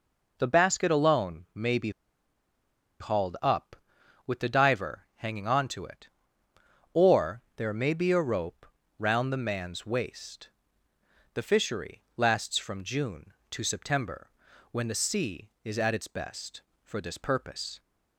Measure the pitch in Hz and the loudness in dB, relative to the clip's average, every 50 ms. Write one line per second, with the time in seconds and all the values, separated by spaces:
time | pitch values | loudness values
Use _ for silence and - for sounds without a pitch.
0 | _ _ _ _ _ _ _ _ 135 123 127 170 180 190 - - - 175 160 147 | _ _ _ _ _ _ _ _ 0 4 6 6 6 6 2 0 2 2 4 4
1 | 147 160 156 127 101 90 82 80 90 _ _ 104 110 120 123 120 - 107 98 _ | 6 6 4 4 2 -2 -6 -12 -16 _ _ -4 0 0 0 2 0 -4 -6 _
2 | _ _ _ _ _ _ _ _ _ _ _ _ _ _ _ _ _ _ _ _ | _ _ _ _ _ _ _ _ _ _ _ _ _ _ _ _ _ _ _ _
3 | - - 110 104 98 90 87 - - 139 117 - _ _ - _ _ _ _ _ | -4 0 2 2 2 0 -4 0 2 2 2 2 _ _ -20 _ _ _ _ _
4 | _ _ _ _ _ - 123 - - 120 120 135 139 139 127 110 98 76 - - | _ _ _ _ _ -6 -4 -2 -2 0 4 4 6 6 4 2 -2 -8 -8 -12
5 | _ _ _ _ - 110 110 107 98 110 127 139 139 120 - 101 82 76 - _ | _ _ _ _ -8 -8 -6 -6 -2 0 0 0 0 -2 -8 -10 -10 -12 -14 _
6 | - _ _ _ _ _ _ _ _ _ _ _ _ _ _ _ _ _ _ 165 | -20 _ _ _ _ _ _ _ _ _ _ _ _ _ _ _ _ _ _ 6
7 | 180 190 160 104 78 82 101 120 _ _ _ - 113 107 104 107 123 147 160 160 | 8 8 8 6 4 0 -6 -10 _ _ _ -6 -4 -4 -2 0 0 0 0 0
8 | 180 180 180 180 160 127 110 92 82 87 _ _ - - _ _ _ _ _ - | 2 2 2 2 2 2 0 0 -2 -4 _ _ -20 -20 _ _ _ _ _ -2
9 | 107 107 113 117 127 135 135 131 120 110 101 95 90 90 87 - - 104 113 127 | 0 2 2 2 2 0 -2 -2 -2 -4 -4 -4 -6 -8 -10 -12 -6 -2 -2 -2
10 | 107 - - - - - - _ - _ _ _ _ _ _ _ _ _ _ _ | -2 -4 -10 -16 -16 -16 -16 _ -20 _ _ _ _ _ _ _ _ _ _ _
11 | _ _ _ _ _ _ _ 123 - - 202 220 - - 127 95 71 - - _ | _ _ _ _ _ _ _ -10 0 2 2 2 2 0 -4 -6 -8 -10 -14 _
12 | _ _ _ - 120 113 110 110 - - - - - - 101 95 92 98 120 143 | _ _ _ 2 2 2 2 2 -2 -4 -4 -4 -4 -4 -10 -8 -8 -4 -4 -4
13 | 147 117 87 73 - - _ _ _ _ - - 110 - - - - - 147 139 | -4 -4 -6 -12 -16 -20 _ _ _ _ -10 -6 -4 -4 -4 -6 -2 -2 -2 -2
14 | 120 87 - - - _ _ _ _ _ - - _ _ - 117 117 113 104 - | -2 -4 -10 -12 -14 _ _ _ _ _ -20 -20 _ _ -4 -4 -2 -2 -2 -2
15 | - - - 208 165 107 85 - - _ _ _ _ 110 104 113 110 113 110 107 | -2 0 0 -2 -2 -2 -4 -10 -16 _ _ _ _ -6 -2 0 0 0 0 -2
16 | - - _ - 76 - - - - - - - _ _ _ _ _ _ - 104 | -6 -8 _ -8 -8 -8 -10 -12 -14 -14 -16 -18 _ _ _ _ _ _ -8 -8
17 | 82 87 - - - - 135 127 _ - 67 - - - - - _ _ _ _ | -6 -8 -12 -8 -2 -2 -2 -2 _ -8 -12 -10 -10 -10 -12 -16 _ _ _ _
18 | _ _ _ | _ _ _